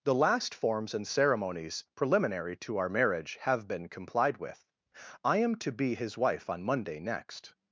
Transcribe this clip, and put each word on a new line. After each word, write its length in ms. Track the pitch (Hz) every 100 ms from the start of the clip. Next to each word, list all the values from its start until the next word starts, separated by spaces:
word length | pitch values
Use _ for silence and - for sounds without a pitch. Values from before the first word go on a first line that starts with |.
"The 120 | -
last 400 | 127 160 240 -
forms 400 | - 120 110 110
and 100 | 110
ceremonies 760 | 104 - 143 117 95 85 80 - -
preliminary 640 | - 135 196 139 92 85 90
to 220 | - 104
our 100 | 92
marriage 480 | 104 120 87 76 -
have 260 | - 123 101
been 220 | 92 85
complied 480 | - 90 120 135 113
with. 260 | 78 - _ _ _ - - -
I 140 | 127 185
am 180 | 233 226
to 160 | -
be 240 | 113 135 113
his 200 | 113 -
wife 360 | 120 80 -
on 100 | 87
Monday 380 | 98 135 98 78
next. 560 | 95 87 - - - _ _